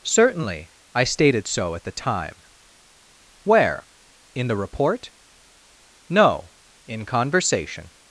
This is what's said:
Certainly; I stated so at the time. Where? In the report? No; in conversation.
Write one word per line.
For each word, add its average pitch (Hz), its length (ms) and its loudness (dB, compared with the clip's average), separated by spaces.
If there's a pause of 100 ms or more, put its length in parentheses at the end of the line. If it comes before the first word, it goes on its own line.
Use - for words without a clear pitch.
Certainly; 131 680 0 (240)
I 123 80 2
stated 127 420 2
so 87 300 -4
at - 80 -10
the 98 80 -8
time. 87 420 -6 (1080)
Where? 147 420 2 (480)
In 123 140 -4
the 113 100 0
report? 139 540 -2 (960)
No; 139 440 2 (340)
in 110 180 -10
conversation. 123 880 -2 (180)